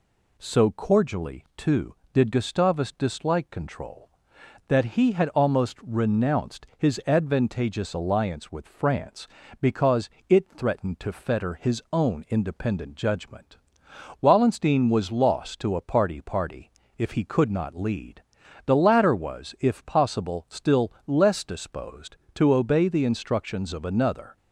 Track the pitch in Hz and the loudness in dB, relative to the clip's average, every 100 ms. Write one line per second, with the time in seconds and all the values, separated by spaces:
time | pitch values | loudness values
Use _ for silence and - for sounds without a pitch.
0 | _ _ _ _ - 123 107 - - 202 | _ _ _ _ -2 2 2 2 2 2
1 | 170 95 78 67 _ - - 135 65 - | 2 -4 -8 -10 _ -6 0 0 -2 -14
2 | _ 131 117 127 - - 180 156 131 _ | _ 2 2 0 -2 0 0 0 -6 _
3 | 131 - 156 170 - - 80 - - - | -4 -4 -2 -2 -4 -10 -12 -12 -14 -14
4 | - _ _ _ - - _ 135 117 - | -20 _ _ _ -20 -20 _ 2 2 2
5 | 254 180 156 147 143 135 120 - - 113 | 2 2 0 2 2 2 0 -4 -6 0
6 | 110 107 127 139 69 - - _ 156 127 | 2 2 2 0 -4 -16 -20 _ -2 0
7 | - 156 151 139 120 - 120 104 95 85 | 0 0 2 0 0 0 -4 -4 -6 -4
8 | 87 101 107 78 - 78 - _ 143 127 | -2 0 0 -6 -12 -14 -16 _ -2 -2
9 | - - - - - - 131 - 139 123 | -6 -18 -20 -20 -20 -2 -2 2 0 0
10 | - _ _ 190 - - 120 90 95 87 | -4 _ _ 2 2 -4 -4 -2 -6 -6
11 | 107 - - 113 92 85 123 117 _ 165 | -8 -8 -4 -4 -4 -4 -2 -4 _ -2
12 | 143 87 - 110 95 - 120 92 73 71 | 0 -2 -2 -2 -2 -4 -4 -4 -6 -4
13 | 113 104 - 107 _ - _ _ _ - | -4 -4 -8 -20 _ -20 _ _ _ -20
14 | - - 135 196 240 - 156 139 123 113 | -20 0 4 6 4 2 0 2 4 2
15 | 95 117 127 80 - - 107 90 - 123 | 0 0 2 2 -6 -6 -4 -4 0 0
16 | 98 73 - 101 82 - - _ _ - | 0 -4 -6 -4 -4 -8 -20 _ _ -6
17 | 113 - 98 - 135 98 73 82 107 92 | -4 -4 -2 0 0 0 -4 -6 -4 -4
18 | 60 - _ _ - - - 135 185 233 | -8 -20 _ _ -20 -12 0 4 6 6
19 | 196 101 76 64 - - 131 - - 156 | 4 0 -4 -10 -16 -2 -2 -2 -2 0
20 | 147 - 87 87 - - - 135 113 _ | 0 -2 -6 -8 -10 -6 0 2 0 _
21 | - 143 202 190 - 85 - - - 73 | -4 2 2 2 -10 -12 -10 -12 -12 -16
22 | - - _ - 151 131 123 147 180 165 | -20 -20 _ 0 4 4 2 2 2 0
23 | 127 117 - 113 - 98 92 82 90 101 | 0 -2 -2 -4 -4 -8 -6 -6 -4 0
24 | 131 - - _ _ | 0 -4 -14 _ _